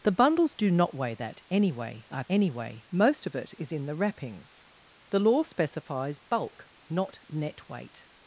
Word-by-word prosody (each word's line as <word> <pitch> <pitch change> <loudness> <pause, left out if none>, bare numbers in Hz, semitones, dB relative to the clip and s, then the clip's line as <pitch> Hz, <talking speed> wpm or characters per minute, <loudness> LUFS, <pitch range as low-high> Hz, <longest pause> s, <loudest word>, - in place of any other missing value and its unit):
The 210 - +5
bundles 300 - +5
do 205 -3 +3
not 175 -2 +4
weigh 130 -4 -3
that, 110 -1 -9
anyway," 120 - 0
I 135 - -5
anyway." 120 - 0
Most 220 +11 +4
of - - -10
it - - -6
is 165 -1 -8
in 150 -3 -4
the 150 - -5
wrappings."" 155 - -5 0.5
The 195 - +4
law 235 +9 +6
specifies 145 - -3
bulk, 230 -2 -4 0.2
not 185 +4 -2
net 150 -1 -6
weight." - - -14
165 Hz, 165 wpm, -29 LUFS, 130-205 Hz, 0.5 s, law